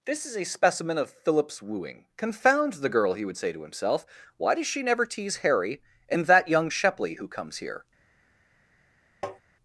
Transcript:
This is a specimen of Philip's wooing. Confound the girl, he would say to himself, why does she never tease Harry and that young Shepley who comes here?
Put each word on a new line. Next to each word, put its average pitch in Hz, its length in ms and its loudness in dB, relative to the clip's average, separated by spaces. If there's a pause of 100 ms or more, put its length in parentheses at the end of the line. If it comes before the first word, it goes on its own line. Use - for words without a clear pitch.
This 294 200 -4
is 262 100 -12
a 190 100 -4
specimen 165 520 0
of 135 140 -2
Philip's 151 500 0
wooing. 92 460 -8 (100)
Confound 262 560 2
the 139 160 -4
girl, 104 240 4
he 104 120 -4
would 92 120 -6
say 90 160 -4
to 80 80 -12
himself, 98 420 -2 (340)
why - 180 0
does 320 100 -4
she 285 160 -4
never 240 240 0
tease 202 320 -8
Harry 120 420 0 (300)
and 165 160 0
that 180 220 8
young 160 240 2
Shepley 92 440 0
who 98 120 -10
comes 82 300 -10
here? - 280 -10 (1800)